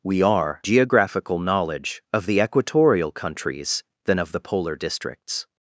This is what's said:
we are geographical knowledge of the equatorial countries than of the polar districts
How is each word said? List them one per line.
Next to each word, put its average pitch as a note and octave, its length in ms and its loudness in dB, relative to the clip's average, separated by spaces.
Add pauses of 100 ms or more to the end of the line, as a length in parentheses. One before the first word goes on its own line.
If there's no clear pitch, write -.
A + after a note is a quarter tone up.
we F#2+ 200 0
are F2 400 2
geographical G#2+ 760 2
knowledge F2 640 -4 (120)
of G2+ 120 -2
the G2 140 2
equatorial A#2 720 2
countries D2 720 -6 (220)
than F#2+ 120 2
of E2+ 140 -4
the F2+ 80 -6
polar E2 380 -4
districts - 720 -8 (180)